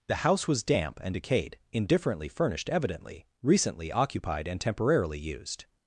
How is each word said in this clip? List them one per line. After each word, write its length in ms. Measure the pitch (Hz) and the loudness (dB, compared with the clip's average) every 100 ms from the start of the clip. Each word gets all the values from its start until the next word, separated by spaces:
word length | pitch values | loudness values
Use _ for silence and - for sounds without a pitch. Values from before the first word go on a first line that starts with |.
| - | -2
The 80 | |
house 320 | 107 151 190 - | 2 4 4 2
was 160 | 127 | 0
damp 360 | - 127 76 - | 2 0 0 -6
and 120 | 92 | -6
decayed, 440 | 92 - 123 73 - _ | -6 2 0 0 -12 _
indifferently 560 | 113 101 180 - 87 76 | -2 2 2 2 -4 -6
furnished 420 | - 160 82 - | 0 0 0 -2
evidently, 560 | 170 95 82 - 78 _ _ | -2 -2 -4 -10 -16 _ _
recently 500 | 123 196 - 78 82 | 4 4 4 -4 -4
occupied 560 | 110 135 - 90 76 80 | 0 0 -2 -4 -4 -2
and 120 | 92 | -2
temporarily 580 | 113 107 113 156 82 76 | -4 0 2 2 2 -4
used. 480 | 78 69 - - - _ | -6 -8 -10 -12 -14 _